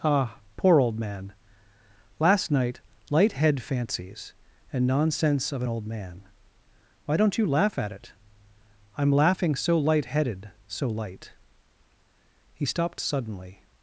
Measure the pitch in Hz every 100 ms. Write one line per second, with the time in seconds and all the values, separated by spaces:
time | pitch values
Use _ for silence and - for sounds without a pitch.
0 | 160 143 123 - - - 190 160 123 110
1 | 107 98 98 - _ - _ _ _ -
2 | _ _ 165 196 - 143 123 - - -
3 | - 147 214 - 156 143 - 127 120 -
4 | 92 107 - - - _ - 131 127 135
5 | 160 156 156 143 - 131 123 117 107 113
6 | 92 87 - _ _ _ _ _ _ _
7 | - 160 214 214 202 139 208 - 104 98
8 | - - - - - - _ _ _ -
9 | 143 139 156 185 170 135 - 170 147 156
10 | 147 147 139 95 101 - - - 127 107
11 | 104 95 - - _ _ _ _ _ _
12 | _ _ _ _ _ _ 147 - 170 -
13 | - 139 110 98 92 98 _ _